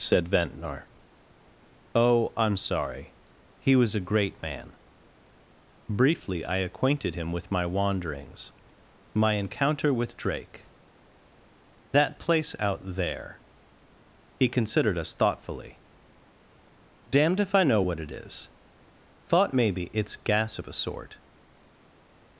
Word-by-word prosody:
said 85 - +4
Ventnor. 85 -2 -2 1.0
"Oh 120 0 +4
I'm 110 -3 +2
sorry. - - -1 0.5
He 135 - +4
was 120 -5 +4
a 100 -4 -3
great 105 -2 0
man." - - -8 1.1
Briefly 105 - +1
I 95 - -1
acquainted 130 +6 -1
him 85 0 -4
with 85 +3 -7
my 90 -2 +1
wanderings, 90 -6 -3 0.6
my 110 0 +3
encounter 140 +9 0
with 120 -2 -2
Drake. - - -6 1.2
"That 145 +1 +4
place 160 -2 +1
out 100 -2 0
there" 95 -1 -5 0.9
he 130 - +4
considered 110 -5 +1
us 80 -1 -3
thoughtfully. - - -2 1.3
"Damned 160 +8 +4
if 200 -1 -3
I 195 -1 +7
know 110 - +4
what 90 -3 -1
it 80 -2 -8
is. - - -6 0.7
Thought 180 +1 +3
maybe 100 -9 +1
it's 105 -1 -1
gas 110 +1 0
of - - -9
a - - -9
sort. - - -3
105 Hz, 115 wpm, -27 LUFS, 90-130 Hz, 1.3 s, I